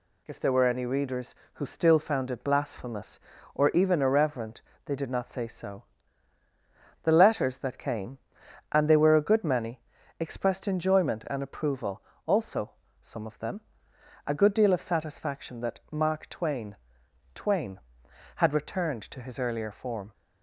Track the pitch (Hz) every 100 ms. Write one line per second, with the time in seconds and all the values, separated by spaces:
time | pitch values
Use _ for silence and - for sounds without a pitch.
0 | _ _ - 147 143 127 127 123 123 139
1 | 139 127 123 - _ - 139 - 165 160
2 | - 139 127 120 143 143 147 - 120 110
3 | - - - - - - 143 170 185 170
4 | 135 139 151 135 110 - _ _ - 135
5 | 127 127 120 - 117 - 107 101 _ _
6 | _ _ _ _ _ _ _ _ - _
7 | - 160 202 220 135 - 131 - 147 117
8 | 98 139 _ _ - - _ 151 151 156
9 | 156 156 151 220 170 127 113 123 _ _
10 | _ _ 165 - 196 185 - 185 185 190
11 | 160 110 - 139 139 - 151 135 110 95
12 | _ _ - 208 - 127 104 _ _ _
13 | - 110 110 - 113 202 _ _ _ _
14 | - - - 147 202 202 208 180 - 165
15 | 156 - 151 139 - 120 120 - _ 151
16 | 156 156 - - 160 139 107 - _ _
17 | _ _ _ - 214 196 110 95 _ _
18 | - - - - 160 147 - 190 170 120
19 | - 135 123 123 123 117 110 - 127 113
20 | 98 _ _ _